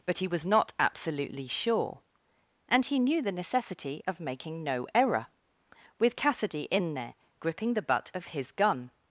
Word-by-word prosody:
But 180 -1 0
he 185 - 0
was 175 -2 -2
not 215 +3 +4
absolutely 140 -4 -1
sure. 230 - 0 0.7
And 250 +1 +6
he 275 0 +1
knew 290 +6 +3
the 205 - -1
necessity 180 - -3
of 185 -2 -2
making 160 +2 -7
no 130 -4 -2
error, 250 +3 +4 0.7
with 235 +1 +4
Cassidy 215 - 0
in 180 -5 +2
there, 125 -4 -7 0.2
gripping 190 +9 -1
the 215 - 0
butt - - 0
of 180 -2 -7
his 140 -5 -5
gun. 165 -12 +2
180 Hz, 165 wpm, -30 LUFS, 150-225 Hz, 0.7 s, And